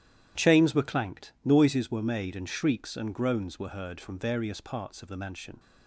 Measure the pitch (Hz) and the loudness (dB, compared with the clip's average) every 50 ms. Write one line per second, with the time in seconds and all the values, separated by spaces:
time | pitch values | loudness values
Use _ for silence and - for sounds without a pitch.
0 | _ _ _ _ _ _ _ - - 165 160 160 165 151 - 151 - - - 139 | _ _ _ _ _ _ _ 2 6 8 8 8 8 6 4 0 0 0 -2 -2
1 | 113 98 - - - - _ _ _ 131 143 151 151 139 139 131 113 - - 110 | -2 -4 -8 -14 -20 -20 _ _ _ 4 6 6 6 6 4 0 -2 -2 -4 -4
2 | 107 117 117 110 98 92 90 98 92 - - - - 156 123 107 - - - 120 | -2 -2 -2 -2 -4 -6 -6 -8 -8 -8 -6 -2 0 0 0 -2 -6 -12 -10 -8
3 | 113 107 95 - 123 127 123 110 98 87 - - 98 90 - 101 92 90 87 85 | -6 -6 -4 -2 0 0 0 0 -4 -6 -8 -10 -12 -10 -8 -10 -10 -10 -10 -12
4 | - - 98 92 113 117 120 120 113 107 98 - _ - - 117 98 - - - | -12 -12 -10 -6 -4 -4 -2 -2 -4 -6 -8 -10 _ -10 -8 -8 -8 -10 -14 -18
5 | - 92 95 90 98 95 92 - - - - - _ _ _ _ _ | -14 -12 -10 -10 -8 -10 -10 -12 -14 -16 -16 -18 _ _ _ _ _